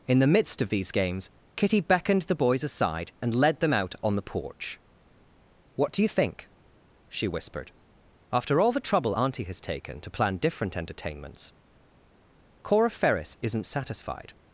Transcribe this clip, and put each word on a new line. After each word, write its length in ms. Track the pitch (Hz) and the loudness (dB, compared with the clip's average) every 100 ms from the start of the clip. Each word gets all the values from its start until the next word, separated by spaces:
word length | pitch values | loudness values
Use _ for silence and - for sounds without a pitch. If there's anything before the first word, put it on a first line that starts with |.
| - | 4
In 120 | 131 | 4
the 80 | 135 | 6
midst 340 | 196 - - | 6 4 0
of 80 | 107 | 0
these 220 | 104 92 | 0 0
games 400 | 101 92 92 - _ _ | 0 0 -2 -6 _ _
Kitty 260 | - 202 214 | -2 2 2
beckoned 420 | - 180 - 196 | 4 0 4 0
the 160 | 170 170 | 2 2
boys 240 | 127 131 | 2 2
aside 480 | 143 - 98 82 85 _ | 0 0 0 -2 -8 _
and 140 | 120 | -2
led 240 | 117 147 156 | 4 2 2
them 140 | 160 | 2
out 200 | 113 92 - | 2 0 -2
on 140 | 107 | -2
the 140 | 101 - | -2 -2
porch." 500 | 95 67 - - - _ _ _ _ _ _ _ _ _ | -6 -6 -10 -12 -12 _ _ _ _ _ _ _ _ _
What 160 | - 143 | -4 -2
do 100 | - | 0
you 60 | 214 | 0
think?" 420 | - 117 - - _ _ _ _ _ _ | 2 0 -4 -20 _ _ _ _ _ _
she 180 | - 104 | -4 -2
whispered." 460 | 82 - 76 - _ _ _ _ _ _ | -2 -4 -8 -12 _ _ _ _ _ _
After 280 | 123 - 143 | -4 2 4
all 100 | 220 | 4
the 160 | 247 - | 0 0
trouble 260 | 190 117 | 0 2
auntie 340 | 98 131 - 92 | 0 -2 -2 -6
has 100 | 90 | -6
taken 400 | - 73 - 64 | -4 -8 -8 -12
to 100 | - | -12
plan 260 | - 104 92 | -2 0 2
different 400 | 160 - 98 87 | -2 -2 -4 -4
entertainments, 760 | 82 82 - 73 71 - - _ _ _ _ _ _ _ _ _ _ _ | -8 -8 -10 -10 -12 -10 -12 _ _ _ _ _ _ _ _ _ _ _
Cora 300 | - 208 226 | 0 2 2
Ferris 440 | - 160 98 76 - | 2 2 2 -2 -2
isn't 240 | 120 117 - | -2 0 0
satisfied. 680 | 143 131 110 - 67 - - _ | -2 -4 -8 -8 -10 -12 -20 _